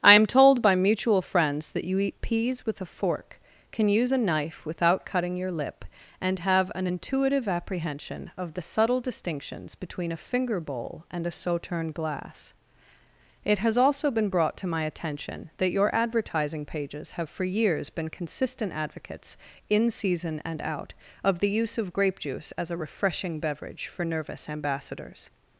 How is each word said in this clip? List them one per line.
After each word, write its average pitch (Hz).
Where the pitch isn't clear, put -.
I 202
am 214
told 269
by 196
mutual 202
friends 156
that -
you 185
eat 202
peas 233
with 214
a 185
fork, -
can 214
use 233
a 269
knife 165
without 170
cutting 180
your 185
lip, 151
and 185
have 185
an 185
intuitive 269
apprehension 160
of 170
the 175
subtle 226
distinctions -
between 170
a 165
finger 240
bowl 147
and 175
a 170
sauterne 170
glass. -
It 208
has 220
also 269
been 220
brought 170
to 190
my 165
attention 156
that 185
your 196
advertising 175
pages 151
have 165
for -
years 185
been 160
consistent 196
advocates, -
in 220
season 170
and 165
out, -
of 185
the 202
use 220
of 185
grape 196
juice -
as 170
a 170
refreshing 170
beverage -
for -
nervous 160
Ambassadors. 147